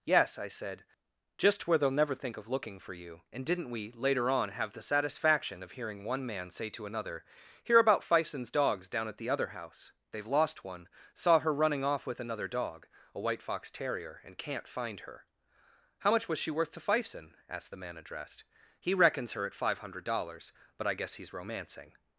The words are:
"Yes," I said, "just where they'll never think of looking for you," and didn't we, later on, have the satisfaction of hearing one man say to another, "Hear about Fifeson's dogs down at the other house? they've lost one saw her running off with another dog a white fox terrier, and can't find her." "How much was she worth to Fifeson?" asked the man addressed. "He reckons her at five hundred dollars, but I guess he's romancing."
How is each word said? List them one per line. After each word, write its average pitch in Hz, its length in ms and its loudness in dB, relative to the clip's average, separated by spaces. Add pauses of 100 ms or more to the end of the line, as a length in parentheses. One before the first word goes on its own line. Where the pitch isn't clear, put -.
"Yes," 160 340 4
I 104 80 -6
said, 98 360 -8 (540)
"just - 300 4
where 170 100 6
they'll 139 140 4
never 143 240 2
think 120 200 -6
of 107 140 -10
looking 117 300 -4
for 95 160 -10
you," 85 260 -12 (100)
and 127 140 -6
didn't 160 240 -2
we, 113 220 -4
later 127 400 2
on, 120 180 4
have 107 240 -4
the 110 80 -8
satisfaction 143 800 0
of 92 120 -10
hearing 107 300 -6
one 131 220 -2
man 95 240 -4
say 110 220 -6
to 104 160 -8
another, 95 360 -6 (400)
"Hear 233 140 6
about 220 260 8
Fifeson's 156 460 2
dogs 113 400 2
down 113 180 0
at 107 100 -8
the 113 120 -4
other 131 180 0
house? 90 440 -12 (180)
they've 107 180 -6
lost 147 360 2
one 87 260 -10 (240)
saw 170 240 6
her 151 160 2
running 147 300 2
off 139 240 0
with 123 120 -6
another 117 280 -4
dog 110 400 -4 (260)
a 98 60 -6
white 113 240 -2
fox - 260 -4
terrier, 92 540 -6
and - 160 -14
can't 143 280 -6
find 113 340 -6
her." - 260 -16 (720)
"How 202 100 4
much 214 220 4
was 160 100 0
she 160 140 -2
worth 156 220 0
to 160 60 -10
Fifeson?" 196 540 0 (140)
asked - 240 -8
the 95 120 -10
man 87 140 -8
addressed. 80 480 -10 (360)
"He 185 140 0
reckons 151 360 4
her 101 160 -2
at - 80 -8
five 107 240 0
hundred 95 240 -10
dollars, 87 480 -4 (260)
but 107 120 0
I 98 60 0
guess 92 200 -4
he's 92 180 -10
romancing." 90 640 -10 (220)